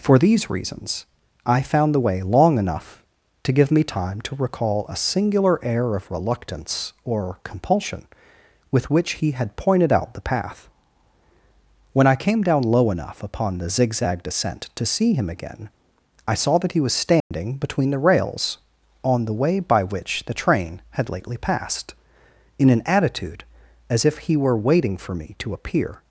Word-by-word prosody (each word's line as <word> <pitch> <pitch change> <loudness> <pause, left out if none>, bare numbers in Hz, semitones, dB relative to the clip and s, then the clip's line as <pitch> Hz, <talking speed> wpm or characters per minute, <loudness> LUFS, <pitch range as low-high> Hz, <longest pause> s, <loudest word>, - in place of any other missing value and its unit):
For 135 -2 +7
these 205 - +4
reasons, 95 -2 -5 0.4
I 120 +1 +3
found 150 +2 +2
the 140 - +3
way 95 -7 0
long 135 - +6
enough 90 -7 -5 0.4
to - - +1
give 140 +1 +5
me 155 0 +5
time 100 -9 -5
to 135 - -7
recall 115 -6 -2
a - - -9
singular 195 -4 +2
air 120 -2 -1
of 95 - -8
reluctance - - -5
or 100 -5 -4
compulsion 185 - -3 0.7
with 130 -2 +1
which 170 +4 +2
he 155 -1 -1
had 125 -6 -5
pointed 185 -4 +3
out - - +1
the - - -10
path. - - -5 1.3
When 135 0 +6
I 135 0 +4
came 215 +2 +2
down 165 -8 +3
low 120 0 +4
enough 85 -6 -7
upon 100 -2 -5
the 85 -1 -6
zigzag 100 -5 0
descent - - -4
to 120 -1 -3
see 225 - +3
him 100 - -2
again, 105 +5 -12 0.6
I - - +1
saw 150 +4 +3
that 180 0 -2
he 175 - +1
was 130 -6 +1
standing 125 - 0
between 140 -1 -1
the 140 +2 -2
rails 185 0 +2 0.5
on 125 -3 +1
the 110 -1 -4
way 165 +10 +1
by 170 - +3
which 95 0 -4
the - - -5
train 85 +1 0
had - - -4
lately 100 +6 -8
passed, - - -4 0.6
in 135 -1 +7
an 115 -2 +4
attitude - - 0 0.4
as 115 - +1
if 150 0 +3
he 160 +2 -1
were 135 -5 +2
waiting 125 - +2
for 90 +2 -10
me 80 -3 -10
to - - -6
appear. - - -4
125 Hz, 170 wpm, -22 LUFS, 105-155 Hz, 1.3 s, For